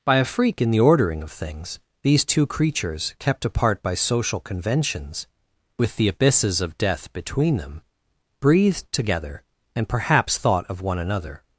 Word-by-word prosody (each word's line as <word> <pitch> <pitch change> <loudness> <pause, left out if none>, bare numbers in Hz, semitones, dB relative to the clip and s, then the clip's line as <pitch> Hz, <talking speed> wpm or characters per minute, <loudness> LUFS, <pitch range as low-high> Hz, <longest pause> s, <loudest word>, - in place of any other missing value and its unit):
By 135 - +4
a 130 0 +4
freak 235 - 0
in 115 - +1
the 110 - +3
ordering 110 - +5
of 80 - -13
things, 75 +2 -10 0.2
these 140 0 +4
two 150 -2 +2
creatures, 90 - -2
kept - - -2
apart - - 0
by 90 - -3
social 120 +4 0
conventions, 95 - -4 0.5
with 120 -3 -2
the 110 -2 +3
abysses 105 -5 +3
of 85 -3 -6
death - - -2
between 145 -1 -1
them, 75 -1 -12 0.6
breathed 175 +6 +3
together 85 - -3 0.3
and 110 -4 -3
perhaps 120 -2 +2
thought 90 - +1
of 95 -1 -8
one 95 -1 -3
another. 95 +3 -6
110 Hz, 160 wpm, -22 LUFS, 90-140 Hz, 0.6 s, ordering